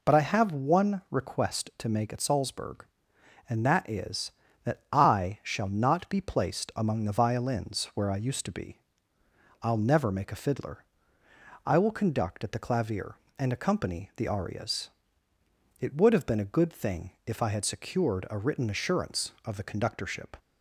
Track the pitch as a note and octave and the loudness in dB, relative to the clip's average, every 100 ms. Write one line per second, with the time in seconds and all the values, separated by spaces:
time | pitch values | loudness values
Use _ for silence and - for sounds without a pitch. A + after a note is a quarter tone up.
0 | - D3+ C#3+ G#3 A3 D3 C3+ F3 G3+ G3 | 8 6 6 2 2 0 4 4 4 0
1 | _ C3 - - G#2+ - - - A#2 G#2+ | _ -4 -2 -2 0 -2 -8 -6 0 0
2 | G#2+ - - C#3+ C3 - - - - _ | -2 -4 0 0 0 -6 -10 -12 -20 _
3 | _ _ - - - A2+ B2 F3+ - G#2 | _ _ -20 -20 -6 0 2 2 0 -6
4 | - G2+ - _ _ _ A#2+ - _ C#3 | -6 -6 -8 _ _ _ -6 -6 _ 6
5 | C#3+ G#2 F2+ G#2 - - F#2+ G2+ B2 E3+ | 6 6 0 -6 -8 -4 -2 2 2 2
6 | - G3 - C3+ F#2 - - - A2 A2 | 0 -4 0 0 0 -4 -8 -2 0 0
7 | G#2+ G2+ A#2 B2 B2+ A#2+ - - - - | 0 2 2 2 -2 -4 -4 -8 -6 -2
8 | G2+ G2 A#2+ - - - - - _ _ | -2 -2 -4 -4 -6 -8 -10 -14 _ _
9 | _ _ _ _ _ _ A#2 A2+ G#2+ D#3 | _ _ _ _ _ _ -2 2 4 4
10 | A#2+ F#2+ G2+ G#2+ - C#3 - C#2 _ _ | 2 -2 -4 -4 -2 -2 -6 -14 _ _
11 | _ _ _ - - - - D3+ G#3+ G#3+ | _ _ _ -20 -20 -12 2 4 4 2
12 | G3+ C3 F2+ - - - - A#2 A2 G#2 | 0 2 -2 -4 -8 -8 0 0 0 -4
13 | - - _ - C3 B2 - G#3 F#2 F2 | -6 -14 _ -4 -2 0 0 0 0 -4
14 | F2+ - A#2 G2+ - - - - - _ | -10 -6 -2 -2 -4 -8 -6 -6 -8 _
15 | _ _ _ _ _ _ _ _ B2+ C#3+ | _ _ _ _ _ _ _ _ -6 4
16 | A3 A3 - A2+ G2+ - E3+ - A2 A#2 | 6 6 2 -2 0 2 0 0 -4 -4
17 | G2 _ - A2 A2+ G#2 - - - F#3 | -8 _ -10 -2 -2 0 -4 -6 -6 -2
18 | D#3+ F#2 - G#2+ A2+ D3+ A2+ G2+ - F3+ | 0 -2 -4 -4 -4 -2 -2 -2 -2 -2
19 | E2+ - - _ - G2+ - G#2 A2+ - | -2 -6 -8 _ -10 -8 -6 -2 -2 -2
20 | G2 - - - _ _ | -8 -8 -12 -18 _ _